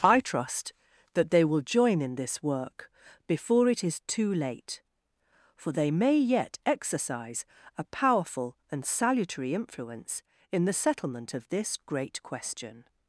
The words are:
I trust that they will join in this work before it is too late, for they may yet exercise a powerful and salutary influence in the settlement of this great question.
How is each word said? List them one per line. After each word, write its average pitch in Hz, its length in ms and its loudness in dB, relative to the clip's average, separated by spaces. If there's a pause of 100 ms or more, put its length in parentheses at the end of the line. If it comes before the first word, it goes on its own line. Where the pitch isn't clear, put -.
I 220 160 8
trust - 540 -4 (400)
that 165 160 2
they 170 140 8
will 156 180 4
join 226 400 2
in 127 140 -4
this 127 260 -6
work 135 500 -4 (360)
before 240 400 4
it 240 160 2
is 170 180 -2
too 208 320 -2
late, 139 480 -4 (760)
for - 160 -6
they 147 200 2
may 240 260 4
yet 254 480 0
exercise 120 800 -4 (320)
a 156 60 -6
powerful 180 720 0 (160)
and 143 140 -4
salutary 190 680 0
influence 120 680 -8 (300)
in 175 120 2
the 196 80 2
settlement 127 640 -2
of 123 160 -8
this 202 260 -4
great - 460 -6
question. 117 640 -12 (240)